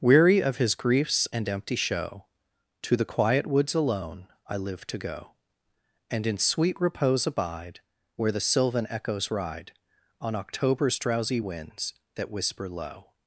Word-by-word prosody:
Weary 165 Hz, +10 st, +9 dB
of 135 Hz, -6 st, -1 dB
his 120 Hz, -6 st, +3 dB
griefs 135 Hz, +4 st, +3 dB
and 110 Hz, -4 st, -3 dB
empty 100 Hz, 0 st, -4 dB
show, -, -, -2 dB, 0.6 s
To -, -, +3 dB
the -, -, +1 dB
quiet 135 Hz, +3 st, +2 dB
woods 140 Hz, 0 st, +2 dB
alone 95 Hz, -, -2 dB, 0.2 s
I 100 Hz, -, -5 dB
live 95 Hz, -2 st, -6 dB
to -, -, -5 dB
go, -, -, -9 dB, 0.8 s
And 110 Hz, -1 st, -3 dB
in 110 Hz, -3 st, 0 dB
sweet 170 Hz, -, +3 dB
repose 140 Hz, -7 st, +2 dB
abide 85 Hz, -, -5 dB, 0.3 s
Where 110 Hz, -1 st, +1 dB
the 105 Hz, -, -3 dB
sylvan 125 Hz, -3 st, +2 dB
echoes 110 Hz, -3 st, -3 dB
ride 85 Hz, -6 st, -6 dB, 0.5 s
On 115 Hz, -1 st, -3 dB
October's 130 Hz, +6 st, 0 dB
drowsy 115 Hz, 0 st, 0 dB
winds 85 Hz, -7 st, -6 dB, 0.2 s
that -, -, -6 dB
whisper 95 Hz, -, -3 dB
low. 85 Hz, -2 st, -10 dB
115 Hz, 150 wpm, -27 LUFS, 100-135 Hz, 0.8 s, Weary